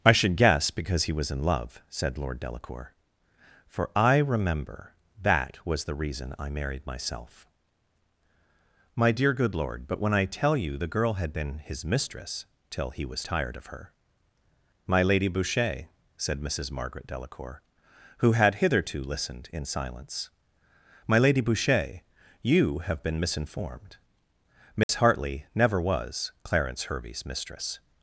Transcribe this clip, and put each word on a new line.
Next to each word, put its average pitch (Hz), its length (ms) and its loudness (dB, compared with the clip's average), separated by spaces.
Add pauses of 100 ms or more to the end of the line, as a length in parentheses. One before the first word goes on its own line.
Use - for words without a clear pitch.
"I 117 100 8
should 98 220 2
guess 85 360 4
because 82 320 -2
he - 80 -2
was 76 200 -2
in 69 120 -4
love," 67 460 -2
said 67 280 -6
Lord 67 220 -6
Delacour 62 540 -12 (720)
"for - 280 -4
I 120 220 6
remember 104 800 -2 (260)
that 80 440 0
was 80 180 -2
the 78 100 -6
reason 71 460 -6
I 71 100 -6
married 69 380 -6
myself." 60 600 -10 (1500)
"My 117 160 6
dear 131 200 4
good 123 220 0
lord 64 320 -4
but - 140 -4
when 104 160 2
I 95 100 4
tell 147 320 0
you 76 180 -4
the 80 220 -4
girl 113 160 0
had 90 180 -4
been 76 280 -6
his - 260 -10
mistress, - 640 -4 (240)
till 67 180 -4
he 71 160 -6
was - 180 -10
tired 69 360 -4
of - 100 -16
her" - 260 -14 (920)
"My 92 160 4
Lady 95 240 6
Boucher," 92 600 -2 (280)
said 71 240 -2
Missus 73 300 -6
Margaret 64 360 -8
Delacour, 65 540 -12 (580)
who 117 120 6
had 107 240 6
hitherto 104 480 2
listened 65 500 -6
in 78 120 -4
silence, 65 680 -8 (760)
"my 110 100 6
Lady 131 220 6
Boucher, 107 640 0 (380)
you 113 380 4
have 80 240 -2
been 80 160 0
misinformed; 76 800 -6 (800)
Miss - 180 2
Hartley 71 520 2 (100)
never 107 240 4
was 69 500 -2 (140)
Clarence 65 400 -2
Hervey's 60 400 -8
mistress." - 560 -8 (220)